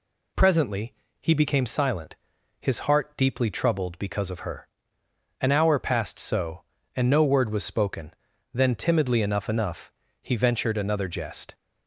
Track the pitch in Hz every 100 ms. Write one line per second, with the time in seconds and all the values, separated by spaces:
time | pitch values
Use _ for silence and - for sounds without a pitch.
0 | _ _ _ - 190 165 117 101 113 _
1 | _ _ - 151 147 143 123 - 139 92
2 | 78 - _ _ _ _ - 127 - 147
3 | - - 131 - 117 - 127 98 90 87
4 | 98 - 92 87 90 71 - _ _ _
5 | _ _ _ _ 135 143 160 143 - 120
6 | 107 - - 107 82 82 _ _ _ -
7 | 123 147 151 139 117 104 - - 104 -
8 | 78 _ _ _ _ 120 131 117 - 165
9 | 127 117 101 104 - 113 98 82 - _
10 | _ _ - 117 120 117 117 107 98 104
11 | 92 85 76 - - - _ _